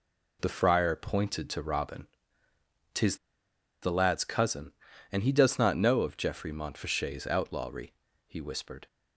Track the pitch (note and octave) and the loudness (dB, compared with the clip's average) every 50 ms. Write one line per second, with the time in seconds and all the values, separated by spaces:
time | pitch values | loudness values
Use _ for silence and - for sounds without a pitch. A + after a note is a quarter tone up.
0 | _ _ _ _ _ _ _ _ - F#2 - - - F2+ F2 F2 F2 E2+ D#2+ - | _ _ _ _ _ _ _ _ -4 -4 0 4 4 6 6 6 4 2 0 -2
1 | - - - G2+ G#2 G2+ - - D#2 C#2+ - - D2+ D2+ D2 D2 D2 - - - | -4 -2 0 0 0 0 -2 -6 -6 -6 -6 -6 -4 -2 -2 -2 -2 -4 -8 -14
2 | - _ _ _ _ _ _ _ _ _ _ _ _ _ _ _ _ _ _ - | -14 _ _ _ _ _ _ _ _ _ _ _ _ _ _ _ _ _ _ 0
3 | A2+ G2+ - - _ _ _ _ _ _ _ _ _ _ _ _ - F#2 F2 F2+ | 0 0 0 -2 _ _ _ _ _ _ _ _ _ _ _ _ -4 -2 2 2
4 | F#2 F#2 F2 - - - - - A#2 - - D2+ D2 - _ _ - - - - | 2 2 2 0 -4 -4 0 0 0 0 0 -8 -10 -12 _ _ -20 -20 -20 -20
5 | - _ - G2 G#2 C3 C#3 C#3 C#3 B2 - - A#2+ G2+ D#2 D#2+ G2+ A#2 C3 B2 | -14 _ -4 0 0 2 6 6 6 4 4 4 2 2 4 4 4 4 4 4
6 | F2+ D#2+ - - - E2 D2+ - - D#2+ D2+ D2+ D2+ D2+ C#2+ - - F2 - - | 0 -2 -4 -4 -4 -4 -4 -4 -8 -8 -6 -6 -6 -8 -8 -10 -6 -4 -4 -4
7 | - C#2+ C#2+ C2+ - - D#2 F#2 F2+ - D#2+ D2 A#1+ B1+ B1 B1+ A#1+ - _ _ | -4 -4 -6 -8 -4 -2 -2 -2 -2 -2 -6 -6 -6 -6 -8 -10 -12 -12 _ _
8 | _ _ _ _ _ _ - E2 D2 C#2+ C2 - - - C2 C2+ - _ _ _ | _ _ _ _ _ _ -10 -8 -8 -6 -8 -8 -8 -10 -16 -16 -16 _ _ _
9 | _ _ _ | _ _ _